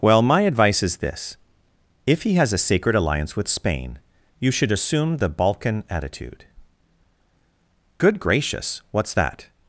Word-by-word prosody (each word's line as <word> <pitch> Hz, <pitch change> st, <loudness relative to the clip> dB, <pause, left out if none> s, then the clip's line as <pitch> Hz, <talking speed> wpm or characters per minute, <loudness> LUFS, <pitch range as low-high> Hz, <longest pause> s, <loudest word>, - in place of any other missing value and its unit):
Well, 110 Hz, +2 st, +6 dB
my 145 Hz, +10 st, +5 dB
advice 115 Hz, -, +4 dB
is 90 Hz, -3 st, -2 dB
this. -, -, -7 dB, 0.7 s
If 150 Hz, +4 st, +3 dB
he 220 Hz, -, 0 dB
has 160 Hz, -, +3 dB
a 95 Hz, -, -1 dB
sacred 100 Hz, +5 st, +1 dB
alliance 75 Hz, -7 st, -1 dB
with -, -, -4 dB
Spain, 65 Hz, -1 st, -3 dB, 0.4 s
you 130 Hz, -, +1 dB
should 130 Hz, -4 st, +1 dB
assume 155 Hz, -, 0 dB
the 95 Hz, -, 0 dB
Balkan 100 Hz, +7 st, -1 dB
attitude.' 75 Hz, -7 st, -9 dB, 1.5 s
'Good 200 Hz, +3 st, +4 dB
gracious! 145 Hz, -5 st, -1 dB
What's -, -, -2 dB
that?' -, -, -2 dB
110 Hz, 145 wpm, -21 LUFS, 90-150 Hz, 1.5 s, Well